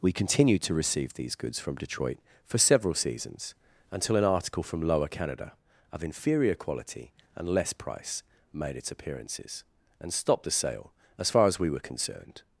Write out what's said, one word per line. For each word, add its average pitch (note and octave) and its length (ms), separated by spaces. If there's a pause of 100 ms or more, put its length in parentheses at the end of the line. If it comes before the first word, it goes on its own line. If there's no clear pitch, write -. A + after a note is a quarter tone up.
We F#2 100
continued A2 520
to - 100
receive D2+ 400
these - 220
goods - 240
from C#2+ 160
Detroit - 420 (260)
for - 140
several G#2+ 380
seasons, - 580 (380)
until G2+ 240
an G#2 80
article F#2 400
from E2 180
Lower D#2+ 260
Canada, - 460 (380)
of D#2+ 120
inferior A#2+ 520
quality A#1+ 580 (220)
and E2+ 120
less F2+ 240
price, - 520 (280)
made D2 240
its - 140
appearances, - 760 (360)
and E2+ 120
stopped - 320
the E2+ 60
sale, A#1+ 420 (280)
as G2 100
far A2+ 160
as F#2+ 140
we E2+ 100
were C2+ 100
concerned." - 640 (180)